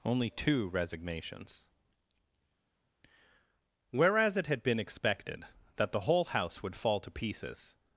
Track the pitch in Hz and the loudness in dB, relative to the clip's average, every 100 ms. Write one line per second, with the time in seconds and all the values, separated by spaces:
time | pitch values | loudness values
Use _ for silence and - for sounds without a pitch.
0 | 113 123 117 - - 143 95 90 87 80 | 0 0 0 0 2 2 2 0 -2 -4
1 | 87 82 - - - - - _ _ _ | -6 -6 -8 -12 -14 -16 -20 _ _ _
2 | _ _ _ _ _ _ _ _ _ _ | _ _ _ _ _ _ _ _ _ _
3 | - _ _ _ _ _ _ _ _ 123 | -20 _ _ _ _ _ _ _ _ 4
4 | 175 214 220 190 143 135 127 113 101 - | 4 6 2 2 0 0 2 2 0 0
5 | 113 101 - 80 - - - - 107 104 | 0 0 -6 -12 -14 -20 -16 0 2 2
6 | 101 175 170 117 87 - 98 - 113 101 | 4 2 4 0 -2 -4 -8 -2 0 0
7 | - - 113 - 62 - - - _ | -2 -6 -4 -4 -8 -10 -16 -20 _